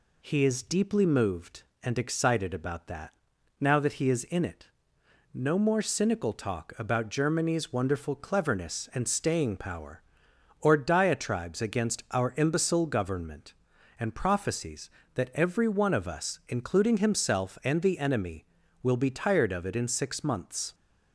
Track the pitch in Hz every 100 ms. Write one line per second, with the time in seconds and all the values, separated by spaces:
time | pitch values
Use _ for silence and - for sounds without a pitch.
0 | _ _ - 147 135 123 - 175 196 208
1 | 185 139 107 87 82 - _ _ 123 120
2 | 123 - 131 120 92 87 87 85 - 82
3 | 76 _ _ _ _ _ 139 147 143 -
4 | 131 123 - 175 127 - - _ _ _
5 | _ _ _ 131 131 185 214 214 - -
6 | 214 233 117 - 104 82 - - 104 117
7 | 110 139 147 165 165 160 - 123 131 143
8 | - 135 - 202 151 98 85 - - 131
9 | 117 - 160 170 131 92 98 85 73 80
10 | _ _ _ _ _ _ 151 156 131 175
11 | 190 139 - 95 85 82 113 123 117 -
12 | - 127 123 - 156 165 - 170 165 123
13 | 95 92 82 76 - _ _ _ - -
14 | 113 - 185 202 - - 80 76 - -
15 | _ - 127 - 175 202 226 202 202 131
16 | 87 76 - - - 123 - 185 214 220
17 | 214 202 - 101 95 - 127 160 190 160
18 | 139 123 90 78 _ _ _ _ 123 123
19 | 135 131 208 190 110 104 95 120 120 -
20 | - - 151 107 - - - - _ _
21 | _